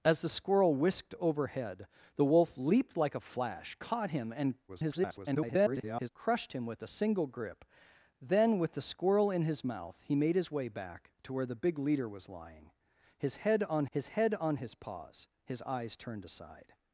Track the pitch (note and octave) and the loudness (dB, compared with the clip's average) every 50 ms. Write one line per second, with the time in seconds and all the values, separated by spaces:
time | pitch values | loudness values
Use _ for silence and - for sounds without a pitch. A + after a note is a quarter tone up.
0 | _ D#3+ E3 - - D#3 - - _ - G3 G3 G3 E3+ D3 C3 D3+ F#3 F#3 - | _ 4 4 4 0 -4 -4 -4 _ 2 4 6 6 4 4 4 2 2 0 0
1 | - _ - - F3+ E3 D3+ D3 C#3 B2 - C3+ A#2+ G#2 F#2 F#2 G2 _ _ - | -6 _ -8 -2 0 0 0 0 -4 -4 -4 -6 -6 -6 -8 -12 -14 _ _ -20
2 | - - _ - D3 C#3 D#3 E3+ E3+ D#3+ - C3 B2+ D3 G3 B3+ - _ - F3 | -20 -10 _ 2 4 8 8 6 6 6 0 -2 2 4 4 4 4 _ 0 0
3 | D3+ C#3 - B2 - - - B2 B2+ A2+ F#2 D#2 - - - _ - - A3+ A#3+ | 0 0 0 -6 -10 -8 -6 -4 -4 -4 -6 -8 -10 -14 -12 _ -6 -4 -4 -2
4 | G#3+ F3+ D3 C#3 A2+ A2+ A#2 C#3 C#3+ C3+ A#2+ _ _ - F#2+ - D#3 D#3 C#3 E3 | -2 -2 -2 -4 -4 -4 -4 0 0 0 0 _ _ -16 -8 -4 -4 -2 0 0
5 | F#3+ F#3+ - - G2 - C#3 D3 - A#2+ B2 F#3 G3+ G#3+ - - B2 G#2+ A2+ A#2 | -2 -2 -4 -10 -4 -2 0 0 0 0 2 2 2 2 2 -2 -4 -4 -4 -4
6 | B2 A#2+ _ - - A3 A#3+ A3+ - - - C3 A#2 A#2 A2+ _ A2 - - - | -4 -6 _ -4 0 0 0 0 -2 -6 -6 -6 -6 -6 -6 _ -8 -10 -4 0
7 | G#3 A3 G#3+ F#3+ D#3 C3 B2 C3 A2+ F#2+ E2 _ - _ _ - - - _ _ | 0 0 2 0 -2 -4 -4 -8 -8 -8 -8 _ -20 _ _ -20 -20 -20 _ _
8 | _ _ _ _ C3+ B2 F#3 G#3 A3 A#3 A3 F#3 E3 D#3 - C#3+ - - - - | _ _ _ _ -2 2 4 4 6 6 4 4 2 0 -2 -6 -6 -6 -6 0
9 | E3+ F#3 G3 G#3 G#3 G3+ F#3+ F3 D#3+ D#3+ D#3 - - B2+ A2+ F#2+ E2+ A2 - _ | 2 4 4 4 4 4 2 2 2 2 0 -2 -2 -4 -4 -4 -8 -10 -12 _
10 | - - D3 C#3+ D3+ D#3+ E3+ F#3 E3+ - D3 C#3+ C3 A#2 G#2 A2 F#2+ F2+ E2+ - | -2 0 2 4 4 4 4 2 0 0 -4 -4 -4 -4 -6 -8 -8 -8 -10 -14
11 | _ - _ _ - - C3 C3 C3 B2 B2+ A2+ - F3 E3 C#3+ C3+ D3 D3+ C#3 | _ -20 _ _ -12 -6 -4 -4 -2 -4 -4 0 0 0 0 2 2 2 2 2
12 | B2+ A2 G2+ F#2+ - - F#2+ E2+ E2 E2 D2 C#2+ - - _ _ _ _ _ _ | 0 -4 -6 -10 -12 -12 -12 -12 -14 -14 -16 -20 -20 -20 _ _ _ _ _ _
13 | _ _ _ _ - C3+ - - - G#3+ A3 G#3+ G#3 - D#3+ D3+ C#3+ B2+ - D3 | _ _ _ _ -4 -4 -4 0 2 2 2 2 2 0 0 0 0 0 -2 -4
14 | - - - G#3+ A3 A3+ G#3 F#3+ E3 D#3 D3 B2 B2 A2 - _ - A2+ G2 E2+ | -4 -2 0 2 2 2 2 0 0 0 0 -2 -4 -8 -10 _ -10 -10 -8 -10
15 | D2 - - - - _ _ _ _ - B2+ A#2 - - C3 B2 A#2 A2+ - - | -10 -14 -16 -18 -18 _ _ _ _ -8 -8 -8 -4 -6 -4 -4 -4 -6 -8 -10
16 | - B2 A2+ G#2 F#2 G2+ - - E2+ D#2+ E2 - - _ _ _ _ _ | -8 -10 -8 -8 -10 -10 -12 -14 -14 -16 -18 -20 -20 _ _ _ _ _